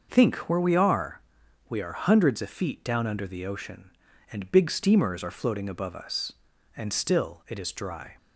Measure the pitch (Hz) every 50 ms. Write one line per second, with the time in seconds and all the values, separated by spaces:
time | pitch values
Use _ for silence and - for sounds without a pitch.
0 | _ _ - 247 254 - - - - - 170 175 175 180 170 175 196 202 143 95
1 | 78 67 - - _ _ _ _ _ _ _ _ _ _ 120 107 92 87 87 -
2 | - 175 214 220 180 147 110 - 104 - - - - - 104 _ _ - 117 120
3 | 117 110 104 101 101 87 92 90 90 95 101 98 - - 95 98 95 90 _ _
4 | _ _ _ _ _ _ - 104 95 92 - 185 175 156 - - - 196 214 208
5 | 135 95 90 90 - 87 - - - 123 107 101 98 101 92 87 98 90 87 -
6 | - - - - - - - _ _ _ _ _ _ _ _ - 110 104 - -
7 | - - 185 165 104 82 85 - _ - 113 101 90 - - - 98 92 85 80
8 | 67 - - _ _ _ _